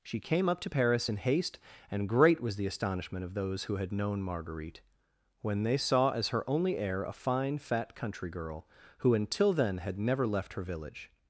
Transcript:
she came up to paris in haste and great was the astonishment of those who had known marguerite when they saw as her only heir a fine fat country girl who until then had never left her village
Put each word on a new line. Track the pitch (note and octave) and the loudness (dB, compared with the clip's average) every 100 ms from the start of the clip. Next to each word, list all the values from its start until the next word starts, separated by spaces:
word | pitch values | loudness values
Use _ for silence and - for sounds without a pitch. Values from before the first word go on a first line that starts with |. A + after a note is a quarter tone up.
she | - A2 | -6 -8
came | - E3 F#3 | 0 2 2
up | F3 | 0
to | F3+ | -2
paris | C#3 A#2+ A#2+ - | 2 4 4 0
in | G#2 | 0
haste | B2+ D#3 - - - - - | 2 2 0 -8 -20 -20 -6
and | G2+ G2 | -2 2
great | A#2 D#3+ E3 | 6 6 6
was | A#2+ G2+ | 0 -2
the | G2 | -4
astonishment | - G#2 F#2 - F#2 | -2 -2 -2 -4 -6
of | F2+ | -4
those | G2 G2 F#2+ | -2 -2 -4
who | - G2 | -4 -4
had | F#2 | -2
known | G2+ G2+ G2+ | -2 -2 -2
marguerite | F#2+ F2 E2 D#2+ D#2+ - _ _ _ _ _ _ | -4 -6 -6 -8 -8 -12 _ _ _ _ _ _
when | A2 G2+ | -4 0
they | A2 C#3 | 0 0
saw | - C3 C3+ | 2 4 4
as | A#2 A2 | 0 -2
her | A#2 - | -2 0
only | D3 F#3 F3 | 0 0 0
heir | G2 F#2+ | -2 -2
a | - | -4
fine | - - B2+ C3+ C#3+ | -4 -2 0 0 -4
fat | - A#2 - | -2 -2 -2
country | - A2+ - F2+ | -6 -8 -6 -8
girl | E2+ D#2+ D#2 - - - _ | -6 -6 -8 -12 -20 -20 _
who | B2+ | 4
until | A2+ G#2+ - G3+ | 4 2 2 2
then | E3 A2 F#2 | 4 2 0
had | F2+ F#2 | -4 -2
never | A2 C3 A#2 | 0 0 0
left | G2+ - | 0 -2
her | - | -8
village | F2+ E2 D2+ - - _ | -6 -6 -8 -12 -18 _